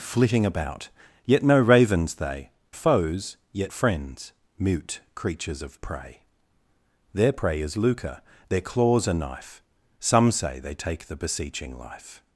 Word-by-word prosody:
Flitting 120 -3 +2
about, 100 - -5 0.4
yet 135 +4 +5
no 140 0 +7
ravens 120 - +6
they, 70 -1 -8 0.2
Foes, 90 +4 0 0.2
yet 100 0 -5
friends 70 - -3 0.2
mute 95 -5 -3 0.2
creatures - - -6
of - - -14
prey; - - -12 0.9
Their - - +4
prey 75 -1 -3
is 75 +5 -6
lucre, 120 +3 -1 0.3
their 95 -1 0
claws 120 +1 +2
a 90 - +1
knife, 70 -6 -8 0.4
Some 115 0 +5
say 65 -9 -3
they 70 +3 -10
take 80 +2 -7
the - - -11
beseeching 65 -1 -6
life. - - -17
95 Hz, 135 wpm, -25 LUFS, 75-120 Hz, 0.9 s, no